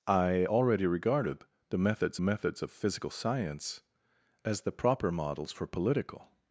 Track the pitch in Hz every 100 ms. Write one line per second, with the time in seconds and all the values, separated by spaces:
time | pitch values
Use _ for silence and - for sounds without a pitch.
0 | - 98 90 92 90 110 127 104 92 87
1 | 110 143 117 - - _ _ 95 101 104
2 | 80 - 92 104 85 - 76 - 104 -
3 | - - 113 131 87 73 - - _ _
4 | _ _ _ _ 110 107 - - 123 131
5 | 95 85 76 71 78 - 85 90 95 139
6 | - - - _ _